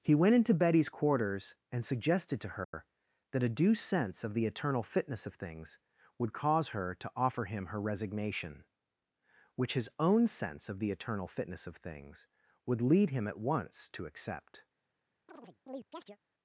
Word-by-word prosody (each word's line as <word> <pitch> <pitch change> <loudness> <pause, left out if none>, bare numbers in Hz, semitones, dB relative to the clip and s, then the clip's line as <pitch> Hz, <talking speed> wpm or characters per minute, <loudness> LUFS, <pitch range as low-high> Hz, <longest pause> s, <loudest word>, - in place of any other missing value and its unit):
He 150 - +6
went 185 +10 +7
into 230 -2 +6
Betty's 165 -3 +5
quarters 110 -10 0 0.2
and 120 -2 -3
suggested 165 - +1
to - - -6
her - - -9 0.5
that 130 -2 0
a 120 - +3
due 170 - +4
sense 170 - 0
of 115 -2 -5
the 115 0 +1
eternal 125 +4 -1
fitness 100 - -3
of - - -11
things 80 -1 -11 0.4
would 120 -3 -3
cause 155 0 +2
her 90 -3 -5
to - - -10
offer 125 -2 0
him 100 -2 -7
her 105 - -6
resignation, 105 -6 -4 0.9
which 125 -1 -1
his 125 -5 0
own 200 +9 +6
sense 215 - -1
of 100 -2 -7
the 105 -1 -1
eternal 100 0 -5
fitness - - -6
of - - -12
things 70 -3 -13 0.4
would 125 -1 -1
lead 170 +12 +6
him 125 -6 -2
at 105 - -7
once 115 +5 -2
to - - -8
accept. - - -5
120 Hz, 160 wpm, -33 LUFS, 105-150 Hz, 0.9 s, went